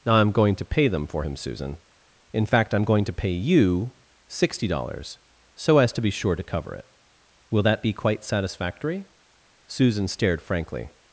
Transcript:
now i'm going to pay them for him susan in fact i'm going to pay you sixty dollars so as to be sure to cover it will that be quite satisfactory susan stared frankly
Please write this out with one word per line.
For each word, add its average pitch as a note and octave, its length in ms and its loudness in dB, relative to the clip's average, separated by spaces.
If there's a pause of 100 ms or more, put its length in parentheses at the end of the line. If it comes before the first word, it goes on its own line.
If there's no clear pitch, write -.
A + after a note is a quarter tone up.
now A#2 80 4
i'm G#2+ 180 4
going G#2 240 4
to - 100 -8
pay D3+ 220 2
them D2+ 200 -2
for D2+ 160 -4
him D2 140 -4
susan C2+ 440 -8 (540)
in A2 120 0
fact A2+ 280 0
i'm G#2 120 2
going G#2 200 2
to F#2+ 80 -6
pay F#2+ 180 -4
you G2+ 640 2 (340)
sixty - 400 -2
dollars C2+ 520 -6 (360)
so D3+ 240 4
as A#2+ 140 4
to - 80 -4
be G#2+ 100 0
sure F#2 240 0
to F2+ 80 -8
cover - 300 -8
it - 120 -14 (640)
will G#2+ 120 2
that G#2+ 200 2
be A2 100 0
quite G#2+ 300 -2
satisfactory G#2+ 840 -6 (600)
susan G#2 400 2
stared F2+ 340 0
frankly D#2+ 500 -6 (220)